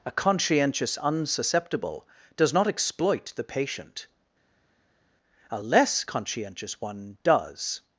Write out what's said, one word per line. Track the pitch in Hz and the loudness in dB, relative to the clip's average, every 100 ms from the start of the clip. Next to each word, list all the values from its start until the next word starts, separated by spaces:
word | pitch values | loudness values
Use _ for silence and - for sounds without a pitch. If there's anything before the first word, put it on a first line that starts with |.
A | - | -6
conscientious | - 196 190 - 151 143 135 135 - | 0 2 2 4 4 4 0 -4 -2
unsusceptible | 147 160 151 - - 170 170 139 90 76 _ _ _ | -2 0 -2 -2 0 0 0 -4 -4 -8 _ _ _
does | - 151 | 2 4
not | 156 208 | 4 2
exploit | - - - 180 165 - | 0 -4 0 0 0 -4
the | - | -10
patient. | 113 135 139 - 80 - - _ _ _ _ _ _ _ _ _ _ _ _ _ _ | -6 -4 -4 -6 -12 -16 -18 _ _ _ _ _ _ _ _ _ _ _ _ _ _
A | 107 | -10
less | 107 185 277 - | 2 4 4 0
conscientious | - 123 101 - 101 95 104 - | -4 -6 -6 -8 -8 -10 -12 -8
one | 104 101 101 98 | -8 -8 -12 -2
does. | - 139 76 73 - - _ | 4 4 4 -8 -8 -8 _